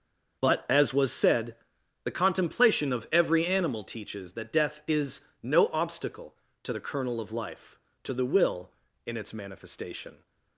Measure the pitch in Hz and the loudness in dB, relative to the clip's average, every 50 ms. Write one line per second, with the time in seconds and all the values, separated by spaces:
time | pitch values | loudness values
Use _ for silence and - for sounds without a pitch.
0 | _ _ _ _ _ _ _ _ - 131 135 - - - 131 143 147 - - 139 | _ _ _ _ _ _ _ _ 2 2 2 0 0 2 4 4 4 4 2 2
1 | 139 127 - - - 185 143 120 113 117 113 _ _ _ _ _ _ _ _ _ | 4 4 4 4 6 4 4 2 0 -6 -12 _ _ _ _ _ _ _ _ _
2 | _ - - - 180 190 175 - 180 160 - - 247 226 - - 151 139 127 117 | _ -6 -2 0 0 2 2 2 -2 -2 2 4 4 4 4 2 0 0 -2 -4
3 | - - 156 170 165 143 160 160 165 175 190 190 185 151 120 110 98 - - 113 | -4 0 0 2 2 4 2 2 2 2 0 0 0 0 -2 -4 -8 -8 -10 -10
4 | 104 - - 101 92 87 - 113 113 110 - 156 151 139 - - _ - 156 151 | -10 -8 -8 -10 -10 -8 -8 -10 -8 0 0 2 2 2 -2 -8 _ 0 0 0
5 | 143 135 - - _ _ _ _ - 123 143 165 196 - - 156 170 160 - - | 0 0 -4 -6 _ _ _ _ -6 2 4 4 4 4 2 -2 -2 -2 -4 -6
6 | - 123 - - 82 76 _ _ _ _ _ _ _ - 117 107 - - - 143 | -6 -6 -8 -10 -16 -16 _ _ _ _ _ _ _ -6 -6 -6 -6 -4 -4 -4
7 | 127 127 120 113 107 98 110 117 107 87 80 - - - - _ _ _ _ _ | -2 -2 -4 -4 -6 -4 -6 -6 -6 -6 -10 -12 -18 -20 -20 _ _ _ _ _
8 | _ - 127 123 127 127 156 196 175 120 95 87 - - _ _ _ _ _ _ | _ -4 -2 -2 0 2 4 4 4 2 0 -4 -10 -14 _ _ _ _ _ _
9 | _ 120 117 113 104 - - 107 101 98 95 - - 90 - - 104 90 85 - | _ -8 -6 -6 -6 -8 -8 -8 -10 -10 -12 -12 -10 -10 -8 -6 -6 -8 -8 -10
10 | - 76 76 76 _ _ _ _ _ _ _ | -12 -14 -16 _ _ _ _ _ _ _ _